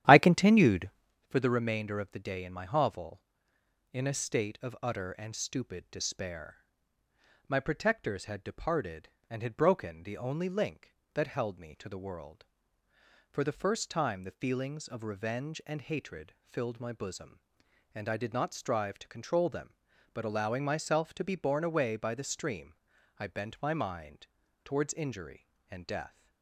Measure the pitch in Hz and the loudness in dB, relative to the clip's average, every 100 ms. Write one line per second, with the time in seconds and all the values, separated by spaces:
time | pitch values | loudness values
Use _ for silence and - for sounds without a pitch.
0 | - 143 185 170 202 220 143 92 101 _ | 12 12 12 8 8 10 8 6 -2 _
1 | _ _ _ 135 123 120 113 110 104 104 | _ _ _ 0 2 2 0 -2 -2 -6
2 | 101 104 98 92 90 90 92 147 127 92 | -6 -10 -8 -8 -8 -10 -2 2 2 0
3 | 82 95 _ _ _ _ _ _ _ 127 | -12 -14 _ _ _ _ _ _ _ -4
4 | 135 139 - 127 107 - 127 117 123 107 | -4 -4 -2 0 -2 -6 -12 -6 -4 -4
5 | 92 - 107 107 - 135 120 90 - 92 | -6 -8 -10 -8 -6 -6 -6 -10 -12 -8
6 | - - 92 82 82 - _ _ _ _ | -8 -6 -8 -8 -12 -18 _ _ _ _
7 | _ _ _ _ _ 139 147 147 214 226 | _ _ _ _ _ -2 -2 0 0 2
8 | - 98 - 104 - - - 165 95 80 | -2 -4 -6 -10 -10 -6 -2 -2 -2 -10
9 | - _ _ 117 120 110 160 190 87 80 | -16 _ _ -8 -6 4 4 4 -2 -10
10 | 87 101 127 151 185 190 147 78 - _ | -10 -6 -6 -4 -4 -2 -4 -6 -20 _
11 | _ - 151 135 110 87 80 76 107 98 | _ -4 -2 -2 -2 -4 -16 -16 -10 -8
12 | 95 87 73 80 - _ _ _ _ _ | -8 -8 -12 -18 -20 _ _ _ _ _
13 | _ _ _ - 147 - 185 220 - 170 | _ _ _ -2 -2 0 0 0 -2 0
14 | 139 95 92 - 131 127 135 151 - 120 | 0 -2 -8 -4 -2 0 -2 -8 -10 -8
15 | 110 98 110 120 147 160 - 151 - 151 | -8 -4 -2 -2 -4 -8 -8 -10 -4 -6
16 | - 78 - _ _ - 120 120 120 117 | -6 -14 -16 _ _ -6 -4 -6 -8 -6
17 | 98 - 78 - _ _ _ _ _ 110 | -8 -8 -16 -20 _ _ _ _ _ -8
18 | 104 110 117 120 160 - - 113 101 - | -4 -2 -2 -2 -2 -4 0 0 0 -6
19 | - - - 170 175 85 64 _ _ _ | -14 -14 0 2 2 -2 -12 _ _ _
20 | _ - 110 107 107 123 143 151 - 156 | _ -6 -2 0 0 0 0 -2 2 0
21 | 160 - 180 185 139 143 170 160 120 110 | 0 -6 -4 -2 0 0 0 0 0 0
22 | 113 117 135 - 160 95 73 _ _ _ | -4 -4 -6 -6 -4 -6 -10 _ _ _
23 | _ _ 104 - 107 - 143 160 101 87 | _ _ -8 -6 -8 -4 -2 -2 -2 -6
24 | 73 73 - _ _ _ - 139 151 - | -12 -20 -20 _ _ _ -4 -2 0 -2
25 | 143 104 76 - _ _ _ 92 87 101 | -6 -6 -12 -16 _ _ _ -14 -8 -8
26 | 71 _ _ _ | -8 _ _ _